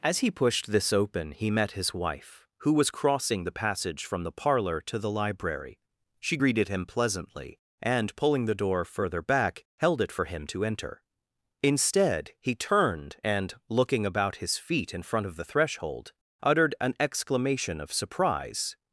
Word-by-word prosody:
As 165 +4 +3
he 245 -4 +3
pushed 120 - +1
this 105 -3 +4
open 100 -6 0
he 110 +8 -2
met 105 -1 +2
his 95 -3 -1
wife, 85 -5 -6
who 150 - +4
was 150 -2 +5
crossing 130 -8 +1
the 90 - -4
passage - - -2
from 85 - -4
the 85 - -6
parlor 100 - +1
to 115 - -5
the 105 -1 -3
library. 105 -2 -4 0.4
She - - 0
greeted 120 -7 +3
him 95 -3 -3
pleasantly 105 -4 -3 0.2
and 115 -3 +1
pulling 145 -4 +2
the 110 -2 0
door 95 -3 0
further - - -3
back - - +1
held - - +3
it - - 0
for - - -1
him 80 -4 -9
to - - -3
enter. 110 -1 -5 0.6
Instead 145 +6 +4
he 125 -2 -1
turned 110 - +1
and, 100 -3 -1
looking 115 -2 +2
about 100 0 0
his - - 0
feet - - -2
in 85 - -7
front 105 +3 -2
of 90 -3 -11
the 85 - -7
threshold, 150 - -1 0.3
uttered 155 +1 +5
an 125 0 0
exclamation 130 - 0
of 75 - -10
surprise. - - -1
110 Hz, 170 wpm, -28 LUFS, 95-135 Hz, 0.6 s, was